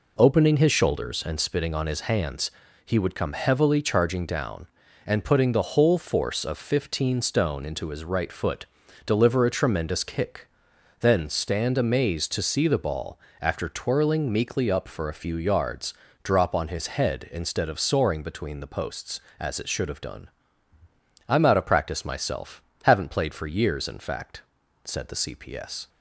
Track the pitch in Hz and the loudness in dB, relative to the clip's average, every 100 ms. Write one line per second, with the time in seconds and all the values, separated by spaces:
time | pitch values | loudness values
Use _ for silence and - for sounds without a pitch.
0 | _ - 120 160 156 151 151 - 76 71 | _ 6 6 8 4 6 4 4 2 0
1 | 60 - 80 80 - 87 82 78 78 76 | -6 -6 -6 -4 -2 -2 -2 -2 -2 -4
2 | - 110 76 65 - _ _ _ - 117 | -2 -2 -2 -4 -8 _ _ _ -2 0
3 | 92 - 78 71 - 131 151 147 147 95 | 0 -2 -6 -2 0 2 4 2 2 2
4 | 87 90 85 80 58 50 90 _ _ _ | 2 -2 -4 -4 -6 -10 -16 _ _ _
5 | - 107 - 139 127 113 - - 156 175 | -2 -2 2 4 4 2 2 4 6 4
6 | - 85 62 - - 76 - 143 - - | 0 -2 0 -4 -6 -8 -2 -2 -2 -2
7 | 131 127 - 120 85 71 71 80 82 73 | 0 0 0 0 0 -2 -6 -6 -6 -8
8 | 80 92 85 - 98 67 - _ _ - | -4 -2 -4 -2 -4 -4 -12 _ _ -14
9 | - 107 117 127 120 - 135 92 82 90 | 0 4 6 6 2 2 2 2 0 -4
10 | - - - - - _ _ _ _ _ | -4 -4 -4 -6 -20 _ _ _ _ _
11 | 120 104 76 - - 104 120 131 117 127 | 4 4 0 -6 -2 0 0 0 2 2
12 | 120 82 - - - - 160 123 76 69 | 0 -2 -4 -4 -2 0 2 0 0 -4
13 | 50 - _ _ 80 - 82 - - 135 | -6 -12 _ _ -4 -2 -8 -4 -2 0
14 | 151 156 143 107 120 - 120 90 - - | 2 0 0 0 0 -2 0 0 -2 -6
15 | 78 - 82 82 85 95 64 60 - - | -6 -6 -6 -2 0 0 0 -6 -12 -12
16 | - _ - 95 90 87 80 85 - - | -20 _ 0 2 4 0 -2 -6 -6 -2
17 | 120 67 - 85 85 - 80 76 - 139 | 0 -2 -8 -8 -4 -4 -4 -4 0 2
18 | 117 80 76 - 76 73 71 - - - | 2 0 -6 -10 -10 -10 -8 -6 -6 -8
19 | - - - - 69 - - - 85 73 | -12 -14 -14 -8 -8 -6 -6 -4 -4 -6
20 | - 50 50 _ _ _ _ _ - _ | -10 -12 -18 _ _ _ _ _ -20 _
21 | _ _ - 135 151 95 - 85 - 78 | _ _ 0 4 6 4 4 2 2 -6
22 | 73 67 - - - - _ _ - 110 | -6 -8 -6 -8 -10 -18 _ _ 6 6
23 | 78 - 80 - 78 87 110 71 - 52 | 4 -2 -4 -4 -6 0 0 0 -6 -8
24 | - 62 - - _ _ _ _ - - | -6 -8 -8 -18 _ _ _ _ -10 -8
25 | 64 - - 62 - 65 - - - _ | -8 -8 -8 -8 -12 -12 -10 -12 -14 _